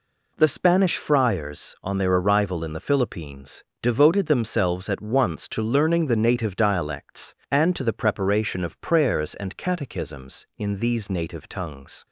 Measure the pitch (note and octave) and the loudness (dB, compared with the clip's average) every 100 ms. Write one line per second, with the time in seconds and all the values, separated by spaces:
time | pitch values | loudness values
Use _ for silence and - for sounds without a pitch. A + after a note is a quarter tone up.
0 | _ _ _ _ D3+ - F3 F#3 F#3+ - | _ _ _ _ 2 4 4 4 2 0
1 | - D3 B2 F#2 D2 D2 - - F#2+ G2 | 2 2 4 0 -4 -8 -10 -8 -2 0
2 | F#2 F#2 F#2 G#2 G2 F2 D#2+ D#2 - C#3+ | 2 4 4 2 2 -2 -4 -6 0 0
3 | A#2+ - D2 C#2 C#2 - _ _ A#2+ A#2 | 0 -4 -10 -10 -10 -10 _ _ -2 4
4 | D3+ F#3+ D#3+ C3+ A2+ A2+ F#2 F2+ G#2 G2+ | 4 4 2 0 2 2 2 0 -2 -4
5 | G#2+ B2+ A2 D#2 - - A2 C3+ D#3 E3+ | 0 0 2 -2 -6 -4 0 0 2 0
6 | D3+ A2 A2+ B2 A2 F#2 G#2 F#2+ D2+ C#2+ | 2 2 2 2 -2 0 0 0 -2 -6
7 | _ - - - _ C#3 E3 F3+ A#2 - | _ -10 -10 -12 _ 0 2 2 -2 0
8 | A2+ - F#2+ G#2 G#2+ F#2 E2+ - - E3 | -2 2 0 0 0 -4 -4 -6 0 2
9 | C3 E2 D2+ - F#2+ - - F3 C#3+ F#2 | 2 0 -2 -4 -8 -6 -4 -4 -4 -6
10 | D2+ C#2+ C2 - - - G#2 G2 A#2 A#2+ | -6 -6 -8 -10 -10 -6 -4 -2 -2 -2
11 | - F2+ E2 E2 - - E2+ C#2 C2+ - | -2 -2 -2 -6 -8 -8 -6 -8 -10 -12
12 | - | -10